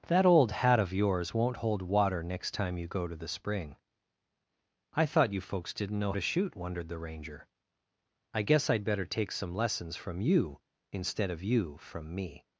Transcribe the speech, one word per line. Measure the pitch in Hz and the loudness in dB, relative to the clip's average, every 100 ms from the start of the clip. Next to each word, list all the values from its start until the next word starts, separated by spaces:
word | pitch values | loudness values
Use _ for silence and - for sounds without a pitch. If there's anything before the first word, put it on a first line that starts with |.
| - | 2
"That | 175 | 6
old | 185 175 117 | 8 8 6
hat | 101 123 120 | 4 4 4
of | 92 | 4
yours | 95 104 92 87 | 2 2 2 0
won't | 113 120 123 | 0 -2 0
hold | 113 104 | -2 -2
water | 90 101 98 90 | 2 2 4 0
next | 85 90 - | -4 -6 -6
time | - 95 90 | -2 -2 -2
you | 82 | -4
go | 95 87 | -4 -4
to | |
the | 82 82 | -6 -10
spring." | - - 104 78 71 _ _ _ _ _ _ _ _ _ _ _ | -8 -4 -4 -6 -14 _ _ _ _ _ _ _ _ _ _ _
"I | - | 0
thought | 156 165 120 | 2 4 2
you | 98 | 0
folks | - 95 - | -4 -6 -6
didn't | - 101 104 | -6 -4 -2
know | 101 | -2
to | 95 | -2
shoot," | - 170 196 98 | -2 -2 -2 -4
wondered | 90 87 82 | -6 -4 -6
the | 82 | -8
Ranger. | 82 80 76 73 - _ _ _ _ _ _ _ _ | -8 -8 -10 -12 -18 _ _ _ _ _ _ _ _
"I | 110 | -4
guess | 104 147 - | 4 4 4
I'd | 113 | 0
better | 101 101 90 | 2 -2 -2
take | - 107 | -2 -4
some | - 90 | -4 -4
lessons | 90 117 - 82 - | -2 -2 -2 -8 -8
from | - 85 | -6 -2
you | 117 185 80 69 _ _ _ | 2 2 2 -6 _ _ _
instead | 98 87 - 95 | -6 -4 -2 -2
of | 82 | -2
you | 95 120 82 71 | 0 0 0 -8
from | - 82 78 | -12 -10 -6
me. | 92 90 65 _ | -6 -6 -10 _